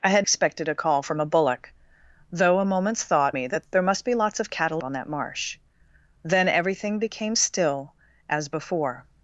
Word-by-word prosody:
I 195 - +5
had 200 0 +5
expected 165 -4 +2
a 155 - 0
call 145 -4 +1
from 155 +1 -4
a 150 - 0
bullock, 150 -6 +1 0.6
though 180 +1 +4
a - - +1
moment's 195 +3 0
thought 140 -1 +2
me 130 -1 -4
that 160 +5 -5
there 185 - +4
must 195 +2 +1
be 245 -1 0
lots 215 -2 0
of 220 - -6
cattle 160 0 -1
on 130 - -7
that 130 +2 -7
marsh. 145 -2 -5 0.6
Then 185 +3 +3
everything 195 +4 0
became 220 0 -3
still 150 -10 +2 0.4
as 150 -1 -2
before. 155 -4 -4
170 Hz, 190 wpm, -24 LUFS, 150-195 Hz, 0.6 s, I